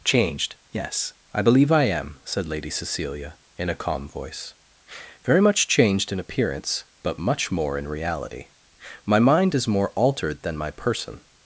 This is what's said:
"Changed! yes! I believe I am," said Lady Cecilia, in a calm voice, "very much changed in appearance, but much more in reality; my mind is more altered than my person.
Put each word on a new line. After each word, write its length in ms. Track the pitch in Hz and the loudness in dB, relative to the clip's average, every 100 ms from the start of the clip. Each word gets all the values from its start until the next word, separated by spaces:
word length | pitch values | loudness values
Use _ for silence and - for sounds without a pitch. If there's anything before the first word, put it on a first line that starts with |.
"Changed! 520 | - 127 92 73 - - _ | 2 2 2 -2 -8 -10 _
yes! 420 | 104 - - - - _ | -8 -6 -6 -8 -12 _
I 120 | 107 | 2
believe 280 | 104 127 143 | 4 6 6
I 120 | 160 | 4
am," 360 | 127 82 71 78 | 4 0 -4 -12
said 240 | - - 80 | -6 -6 -4
Lady 240 | 78 78 | -6 -6
Cecilia, 680 | - - - 73 71 71 - _ - | -8 -6 -6 -6 -6 -10 -14 _ -6
in 120 | 90 | -4
a 60 | |
calm 340 | 82 - 73 71 | -2 -4 -4 -6
voice, 460 | - 67 - - _ _ _ _ - - - | -10 -10 -12 -14 _ _ _ _ -18 -18 -8
"very 180 | - 160 | 2 6
much 260 | 208 196 - | 6 4 2
changed 440 | - 113 95 - | 4 6 4 0
in 80 | 95 | -4
appearance, 640 | - - 101 69 - - - _ | -4 -2 0 -2 -6 -6 -8 _
but 160 | 80 82 | -6 -2
much 320 | 92 143 - | -2 -2 -2
more 260 | 90 73 71 | 0 0 -2
in 100 | 71 | -4
reality; 600 | 76 82 80 - 62 - _ _ _ - - | -4 -4 -4 -8 -12 -16 _ _ _ -20 -12
my 140 | - 107 | 2 4
mind 340 | 123 160 190 | 6 4 2
is 140 | 143 117 | 0 0
more 240 | 101 98 | 0 0
altered 500 | - 127 139 78 76 | 2 0 2 -4 -4
than 160 | 87 78 | -6 -4
my 140 | 76 | -6
person. 500 | - 120 - - - _ _ | -4 -2 -2 -8 -16 _ _